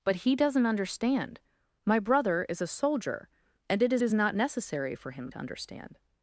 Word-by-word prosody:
"But 195 -1 +1
he 255 +9 +2
doesn't 275 -3 +3
understand" 225 +4 -1 0.5
"My 220 +1 +4
brother 205 -6 +2
is 170 +1 -5
a 180 - -1
soldier 280 - -2 0.4
and 200 +3 +1
it 250 +1 +4
is 250 -1 +3
is 230 -2 +2
not 210 -1 +3
necessary 200 - -2
for 130 +3 -12
him 130 -1 -11
to - - -14
understand." - - -11
215 Hz, 185 wpm, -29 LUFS, 180-255 Hz, 0.5 s, My